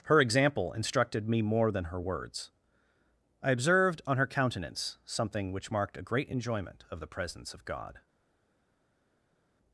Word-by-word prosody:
Her 155 +1 +8
example 135 +2 +4
instructed 115 -1 0
me 115 -1 +3
more 110 +1 +3
than 95 -3 -3
her 90 +2 -7
words. 85 -7 -6 0.9
I 135 - +2
observed 175 +6 +5
on 140 -1 +2
her 135 - +4
countenance 120 -10 -2
something 105 -4 -3
which 95 - -8
marked 100 -3 -2
a - - -10
great 120 +9 -1
enjoyment 115 -7 -5
of - - -9
the - - -11
presence - - -8
of - - -21
God. - - -9
115 Hz, 150 wpm, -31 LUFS, 100-135 Hz, 0.9 s, Her